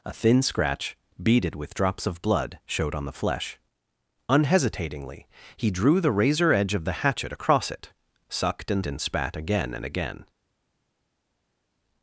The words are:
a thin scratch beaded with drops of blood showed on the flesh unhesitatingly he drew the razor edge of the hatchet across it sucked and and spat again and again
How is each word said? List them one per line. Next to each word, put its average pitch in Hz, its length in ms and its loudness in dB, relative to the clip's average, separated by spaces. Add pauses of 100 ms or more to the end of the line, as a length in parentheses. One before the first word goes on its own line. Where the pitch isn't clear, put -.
a - 100 -10
thin 120 280 4
scratch - 560 -2 (240)
beaded 98 320 4
with 73 220 -10
drops 95 320 0
of 87 160 -6
blood 82 420 0
showed 76 300 -2
on 71 100 -4
the 69 60 -6
flesh - 480 -4 (720)
unhesitatingly 107 960 0 (280)
he 113 140 0
drew 117 320 4
the 160 100 4
razor 143 420 4
edge 101 200 2
of 87 120 -2
the 90 180 -4
hatchet - 280 -2
across - 380 0
it - 220 -12 (360)
sucked - 440 -4
and 98 140 2
and 71 160 -4
spat 69 340 -4
again 80 380 -2
and 57 120 -8
again 71 400 -6 (1800)